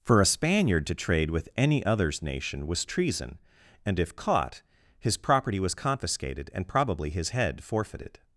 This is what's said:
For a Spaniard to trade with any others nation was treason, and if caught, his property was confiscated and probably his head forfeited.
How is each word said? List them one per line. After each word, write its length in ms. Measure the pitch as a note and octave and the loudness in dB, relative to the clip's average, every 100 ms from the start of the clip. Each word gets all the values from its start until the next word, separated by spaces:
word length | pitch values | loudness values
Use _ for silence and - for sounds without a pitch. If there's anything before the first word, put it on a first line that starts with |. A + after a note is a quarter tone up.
For 180 | - A2+ | 6 6
a 40 | |
Spaniard 600 | F#2+ - D#3+ G3+ D#3+ E2 D2 | 6 2 2 2 4 2 0
to 80 | |
trade 360 | E2+ - E2 D#2 | -4 2 2 2
with 180 | D#2+ - - | 0 -2 0
any 280 | C#3+ D3 | 2 4
others 380 | - A2 E2 - | 2 2 0 -2
nation 440 | D#2 C2+ - C#2 D2 | -6 -6 -6 -6 -4
was 180 | E2+ | -4
treason, 540 | - - F3+ - B1 - _ _ - - | -2 -2 0 -2 -8 -12 _ _ -20 -8
and 140 | - F2+ | -2 0
if 180 | E2 - | -2 -2
caught, 460 | - C#3+ B1+ - _ _ _ _ | 0 0 0 -8 _ _ _ _
his 180 | A#2 - | -2 -2
property 440 | - C3+ - G2+ | 2 2 2 0
was 140 | F#2 | -2
confiscated 760 | - C3+ C3+ E2+ - C2+ C2+ C#2 | -2 -2 -2 -4 -6 -6 -8 -8
and 140 | - F#2 | -6 -2
probably 420 | C3+ C#3 D#2+ D2+ | 0 0 -2 -2
his 200 | E2+ D#2+ | -4 -4
head 340 | B2+ G2+ - | -2 -2 -4
forfeited. 560 | - A2 G#2+ - - - _ | -4 -4 -4 -10 -14 -18 _